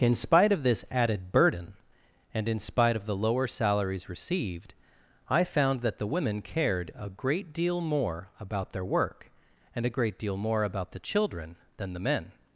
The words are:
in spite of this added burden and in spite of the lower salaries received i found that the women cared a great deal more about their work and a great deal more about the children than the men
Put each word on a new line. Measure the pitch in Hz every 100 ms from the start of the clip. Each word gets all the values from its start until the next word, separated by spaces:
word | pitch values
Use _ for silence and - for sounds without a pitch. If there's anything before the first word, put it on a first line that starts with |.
in | 120
spite | 120 - 170 208
of | 190
this | 127 113 -
added | 127 117 104 92
burden | 131 165 90 87 - _ _ _ _ _
and | 110 107
in | 110
spite | - - 117
of | 113
the | 104
lower | 98 110 123
salaries | 131 - 110 104 98 95 -
received | 90 - 185 107 85 - - _ _ _ _ -
i | 143
found | 180 - 135 131
that | 117 -
the | 107
women | 160 135 104
cared | - 160 139 92 87 -
a | 104
great | 95 131 165 185
deal | 156 170 175
more | 165 151 104 82 95 _
about | 98 104 -
their | 95
work | 92 160 98 - - _ _ _ _
and | 120
a | 120
great | 131 113 -
deal | 104 98
more | 110 110
about | 104 98 90
the | 120
children | - 208 202 92 80 85 _ -
than | 98
the | 90
men | 107 139 85 - _